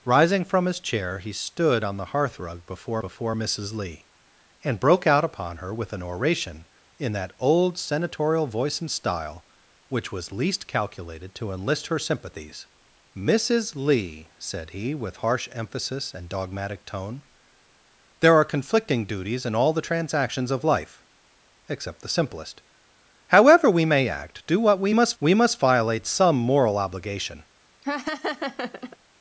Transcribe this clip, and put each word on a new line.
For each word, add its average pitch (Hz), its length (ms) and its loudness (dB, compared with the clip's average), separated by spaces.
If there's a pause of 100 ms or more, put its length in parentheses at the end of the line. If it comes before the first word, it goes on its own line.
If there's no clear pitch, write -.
Rising 170 420 4
from 185 200 2
his 180 140 -2
chair 95 400 -4
he 95 140 -8
stood 131 500 0
on 101 140 -4
the 95 100 -6
hearthrug 90 580 -4
before 110 380 -8
before 110 380 -6
Missus 107 360 -4
Lee, 98 360 -10 (560)
and 120 160 -2
broke 170 260 4
out 147 180 4
upon 87 340 -8
her 92 160 -10
with 113 200 -6
an 92 80 -8
oration 90 640 -4 (320)
in 131 140 -4
that 95 260 -6
old 170 400 2
senatorial 156 720 -2
voice 123 340 -4
and 165 80 -8
style 80 560 -6 (440)
which 120 220 -4
was 90 200 -8
least 151 340 -4
calculated 92 680 -8
to 107 160 -8
enlist 98 340 -4
her - 140 -4
sympathies: 82 680 -8 (480)
"Missus 214 600 0
Lee," 110 540 0 (100)
said 82 320 -10
he, 113 240 -6
with 110 220 -8
harsh 120 340 -2
emphasis 123 640 -8
and 90 140 -12
dogmatic 98 540 -6
tone, 104 400 -10 (960)
"there 165 140 8
are 156 120 8
conflicting 143 600 0
duties 104 400 -4
in 117 80 -2
all 127 180 4
the 156 140 -2
transactions 143 640 -2
of 127 140 -2
life, 123 420 -2 (640)
except - 320 -10
the - 80 -12
simplest. - 540 -4 (640)
However 277 420 8
we 170 160 4
may 139 240 4
act, 73 380 -8
do 170 120 2
what 208 200 4
we 196 160 0
must, 233 280 2
we 156 140 4
must 226 260 4
violate 117 460 4
some 175 300 4
moral 120 420 4
obligation. 95 680 -6 (1800)